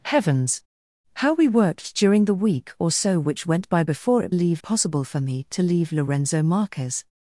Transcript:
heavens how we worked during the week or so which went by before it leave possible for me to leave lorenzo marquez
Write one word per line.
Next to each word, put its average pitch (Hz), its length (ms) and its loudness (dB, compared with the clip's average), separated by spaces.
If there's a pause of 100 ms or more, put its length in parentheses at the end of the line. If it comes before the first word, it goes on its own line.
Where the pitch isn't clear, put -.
heavens 139 580 0 (540)
how 294 200 0
we 320 120 4
worked 214 480 0
during 208 300 4
the 202 80 0
week 185 460 -2
or 165 120 0
so 185 280 0
which 147 260 -4
went 170 220 -2
by 170 160 2
before 220 400 0
it - 120 -2
leave 175 300 0
possible 156 480 -2
for 143 160 -4
me 131 300 -4
to 180 120 -2
leave 175 300 0
lorenzo 143 500 0
marquez 160 640 -2 (240)